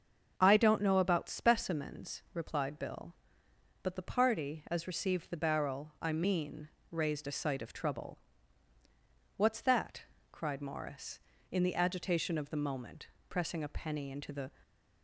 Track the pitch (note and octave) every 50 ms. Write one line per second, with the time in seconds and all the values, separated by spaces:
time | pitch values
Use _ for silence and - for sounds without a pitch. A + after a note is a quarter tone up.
0 | _ _ _ _ _ _ _ _ F#3 F#3+ G#3+ G#3 A3+ G#3+ A3 - G#3 G3 F#3+ F#3+
1 | F#3 F3+ F3 E3 - - - - - A#3 A#3 - - - E3+ D3 C#3 - - -
2 | - - - - - _ - E3+ D#3 - - D3 C3+ C#3 D3 - C#3 - - -
3 | - E3+ - _ _ _ _ _ _ _ _ _ _ _ _ _ _ F#3 - -
4 | F3 - - B3 B3+ B3+ A3+ F3 C#3+ C#3 D#3 D#3 - - F3 E3+ - - E3+ -
5 | - F#3+ F#3 F3 - - - D3+ E3 D#3+ D#3 D#3 D3 C#3 C3 C#3 D3+ D#3+ - _
6 | - D#3+ D#3 D#3+ E3+ G3+ G3 E3 D3+ D3+ - - D#3 - _ _ _ - F3 E3
7 | D#3 D3+ D3+ D3 - C#3+ C#3+ - - D#3 C#3 C3 A#2+ - - - - D3+ C#3 -
8 | - - - - _ _ _ _ _ _ _ _ _ _ _ - _ _ _ _
9 | _ _ _ _ _ _ _ - G3 A3 - - - C4 B3+ G#3 - - - -
10 | - - - _ _ _ - - - D3+ C#3+ C#3 C#3+ C#3 C#3 C3+ A2+ C3 C#3 -
11 | - - - - _ _ _ _ _ _ - F#3 F3+ F3+ - - F3 F3+ F3+ F3
12 | - - F3 E3 - - E3 D#3 C#3+ - - D3 D3 C#3+ C3+ B2+ A#2+ F2 D#2+ D3+
13 | - - _ _ _ _ - F#3 E3 - - E3 D3+ D3 - - - D#3 D3+ D3+
14 | C#3 C#3 C3+ C#3+ - - C#3+ C#3+ C3+ C3+ _ - - _ _ _ _ _ _ _